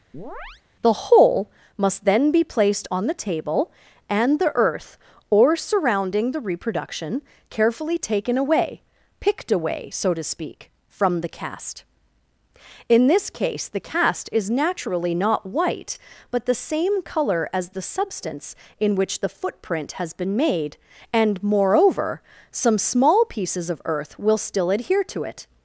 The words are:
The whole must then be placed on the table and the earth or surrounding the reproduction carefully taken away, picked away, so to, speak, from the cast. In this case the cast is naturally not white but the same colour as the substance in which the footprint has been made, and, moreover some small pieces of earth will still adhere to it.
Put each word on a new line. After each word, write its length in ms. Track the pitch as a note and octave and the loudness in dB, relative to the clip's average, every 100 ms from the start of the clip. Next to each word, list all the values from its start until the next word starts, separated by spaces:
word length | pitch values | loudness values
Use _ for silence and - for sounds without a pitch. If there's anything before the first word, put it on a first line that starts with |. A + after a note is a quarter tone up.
| _ - A3+ A4+ F5 - _ _ | _ -16 -14 -14 -16 -20 _ _
The 120 | - | 2
whole 580 | G#3 - A4+ G#3+ F#3 G#3+ _ _ - | 2 6 8 8 4 -4 _ _ -2
must 280 | G3 - | -2 2
then 260 | G3 G#3+ D4 | 2 4 4
be 140 | D#4+ | 2
placed 420 | D#4+ - G3+ G3+ - | 2 2 2 0 -4
on 160 | F#3 A3 | -4 -2
the 80 | |
table 560 | - - D#3+ D3+ E3+ - _ - _ - | -4 -4 -4 0 -2 -2 _ -20 _ -4
and 300 | G#3 B3 D4 | 0 2 2
the 140 | - | 2
earth 420 | - G3 - - - _ - _ | 2 0 0 -12 -20 _ -20 _
or 260 | G3+ C4+ E4 | 6 6 4
surrounding 760 | - G#4 D4 G3+ F#3+ G3+ A#3+ | 0 0 2 0 0 0 -2
the 100 | D4 | -4
reproduction 800 | A3 F3 - E3+ C3+ - D#3 B3 _ _ _ | -4 -4 -4 -4 -6 -8 -6 -6 _ _ _
carefully 480 | - A3 A3+ D#4 E4+ | 0 0 0 -4 -4
taken 380 | - G#3 G#3 B3 | -2 -2 0 -2
away, 440 | C4+ D#4 A#2+ F#2+ _ _ _ _ | 2 0 0 -6 _ _ _ _
picked 300 | G4+ - - | -2 -2 -2
away, 400 | F#3 D#3+ - C#3 | 0 0 -4 -8
so 240 | - G3 | -4 -2
to, 80 | E3 | -2
speak, 480 | D3+ - D#3 - - _ _ | -6 -8 -10 -12 -20 _ _
from 300 | _ F#3+ F3 | _ 0 0
the 80 | D#3+ | -4
cast. 560 | - D3+ G2 - - _ _ _ _ _ _ _ _ - - - | -8 -10 -10 -14 -16 _ _ _ _ _ _ _ _ -20 -20 2
In 200 | A#3 B3+ | 4 6
this 220 | F#4+ - | 4 0
case 380 | - F3+ D#3 - | -4 -4 -4 -8
the 120 | G3 | -8
cast 480 | - E4+ D#4+ - - | -6 0 0 -2 -4
is 160 | A3 G3 | -4 0
naturally 640 | B3 D#4+ F4+ A#3+ F3+ F3 | 0 -2 -4 -4 -2 -2
not 320 | F3 G3+ A3 | 0 0 0
white 540 | F#3+ A#3 D#4+ G#2 - - - - - | -2 -2 -2 -4 -10 -16 -16 -20 -6
but 160 | B3 - | -4 -2
the 80 | |
same 480 | B3+ - D#4 F4+ G4+ | -4 -4 -2 0 -2
colour 480 | - D#4+ C#4 E3+ D#3+ | -2 -2 0 -2 -2
as 180 | F#3 F3+ | -4 -6
the 120 | F#3+ | -10
substance 720 | - - G4+ - E3 D3+ - - - _ | -8 -6 -6 -6 -10 -10 -14 -20 -20 _
in 160 | G#3 | 0
which 260 | F#3+ F#3+ - | 0 -2 -2
the 80 | F#3+ | -6
footprint 640 | - - - - E3 D3+ | -6 -8 -8 -6 -6 -6
has 200 | - E3+ | -8 -8
been 240 | - F#3 G3+ | -4 -4 0
made, 400 | D#4 F3+ D3 - _ - - | 0 0 -4 -8 _ -20 -2
and, 300 | A3+ A3 F#3+ | 2 2 0
moreover 800 | G3+ G#3 G3 A3 G4 F#3 G2 C#3 _ - - | 0 2 4 6 4 2 -4 -6 _ -20 -16
some 260 | - A#3+ G#3+ | -2 0 0
small 460 | - B3 C4+ G4+ A4+ | 0 2 4 4 2
pieces 420 | - F3+ F#3 E3+ | -2 -4 -4 -6
of 120 | D#3+ - | -6 -2
earth 340 | D3+ D3+ - | -4 -6 -2
will 180 | G3+ G#3+ | 0 2
still 320 | - G3 F3 | 0 -2 0
adhere 320 | G#3 A#3+ G4 | 0 0 -2
to 220 | G4 F3+ | 0 -6
it. 240 | C3 - - _ | -8 -10 -20 _